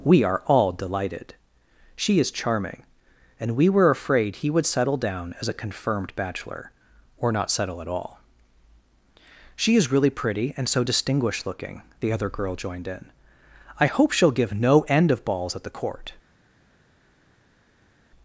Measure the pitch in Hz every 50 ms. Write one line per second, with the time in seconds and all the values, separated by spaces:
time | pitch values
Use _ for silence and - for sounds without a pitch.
0 | - 139 143 131 107 90 92 - - - 143 127 107 92 87 - 98 87 92 98
1 | 98 92 90 - - - - _ _ _ _ _ _ _ _ _ _ _ _ -
2 | - - 208 170 127 - - - - 123 113 107 95 85 - - - _ _ _
3 | _ _ _ _ _ _ _ _ 117 113 113 123 156 190 190 196 185 156 131 -
4 | - - 139 123 110 104 95 - - 147 151 165 156 - - 131 123 135 139 131
5 | 120 104 92 90 87 85 - - 113 110 - - - 107 - - - 117 107 101
6 | 95 - - - 98 92 87 - - - - - - - _ _ _ _ _ -
7 | _ _ _ _ - 120 110 104 92 - - - 104 92 87 87 80 82 90 90
8 | - - - - _ _ _ _ _ _ _ _ _ _ _ _ _ _ _ _
9 | _ _ _ _ _ - - - - - - - - 220 226 233 165 123 135 139
10 | 135 139 139 - - 113 98 101 113 143 - - 127 - - 127 120 - - -
11 | - 131 135 143 120 110 - - - 95 - - 104 98 101 107 - - _ _
12 | - 110 110 101 104 98 - - 101 95 90 - - 98 90 90 87 92 92 -
13 | - - _ _ _ _ _ _ _ _ - - - - - - 151 165 - -
14 | 302 294 - - 185 156 120 131 120 101 104 104 117 127 143 151 - - 139 151
15 | 175 165 131 113 - 117 98 90 90 90 - - - - - - - 110 - -
16 | - - - - _ _ _ _ _ _ _ _ _ _ _ _ _ _ _ _
17 | _ _ _ _ _ _ _ _ _ _ _ _ _ _ _ _ _ _ _ _
18 | _ _ _ _